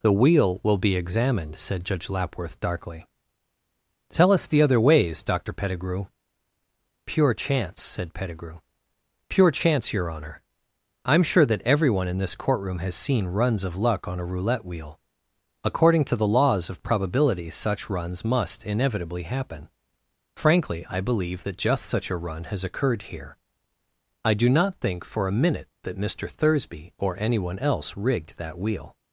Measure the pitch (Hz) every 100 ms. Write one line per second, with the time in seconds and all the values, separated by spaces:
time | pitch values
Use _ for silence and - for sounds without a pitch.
0 | 110 101 135 170 101 90 104 101 101 92
1 | 87 104 127 113 78 80 - 92 85 92
2 | - 95 90 - 85 - 90 87 - 82
3 | - _ _ _ _ _ _ _ _ _
4 | _ - 185 196 - 151 147 123 120 156
5 | 87 80 - 90 - - 98 92 92 92
6 | 98 _ _ _ _ _ _ _ _ _
7 | - - 143 110 - 135 92 - - -
8 | 85 - 90 80 82 82 _ _ _ _
9 | _ _ _ - 185 - 165 147 - 101
10 | 85 80 73 - _ _ _ _ _ _
11 | - 156 175 185 135 104 117 147 151 98
12 | 90 92 95 - - 120 98 90 90 -
13 | - 127 90 95 123 107 92 87 120 -
14 | - 90 87 92 101 120 87 85 76 -
15 | _ _ _ _ _ _ - - 165 165
16 | 139 110 107 117 139 101 - 95 - 107
17 | 95 120 147 87 85 - 107 104 - 92
18 | 85 90 110 127 95 - - 104 131 107
19 | 85 90 82 131 131 76 78 _ _ _
20 | _ _ _ - 151 175 - 85 - 95
21 | 101 113 87 87 101 90 110 131 - 113
22 | - 87 82 80 82 95 92 - 135 113
23 | - - 69 - _ _ _ _ _ _
24 | _ _ 113 107 120 139 196 - 104 90
25 | - - 95 104 170 92 - _ - 95
26 | 104 - 92 - 156 156 - 78 85 _
27 | 98 87 110 117 87 92 143 98 - 101
28 | 110 104 78 - 82 82 104 87 76 _
29 | _